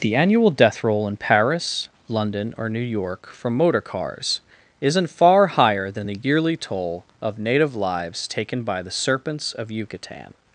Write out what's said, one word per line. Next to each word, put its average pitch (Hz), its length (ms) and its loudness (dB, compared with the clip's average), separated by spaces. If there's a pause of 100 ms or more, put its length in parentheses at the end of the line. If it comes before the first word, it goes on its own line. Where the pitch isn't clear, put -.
The 110 140 0
annual 208 340 4
death 123 340 4
roll 107 240 2
in 101 100 -4
Paris, 120 720 0 (220)
London 107 480 -2
or 113 120 -4
New 110 100 -4
York 104 480 -4 (120)
from 120 160 -2
motor 143 260 2
cars - 580 -6 (420)
isn't 160 300 0
far 185 340 6
higher 104 460 2
than 104 160 -6
the 101 160 -6
yearly 160 340 0
toll 90 520 -6 (160)
of 110 160 -4
native 127 360 0
lives 90 540 -4
taken 120 340 -6
by 98 200 -4
the 92 80 -12
serpents 143 680 -4
of 113 140 -8
Yucatan. 101 640 -10 (200)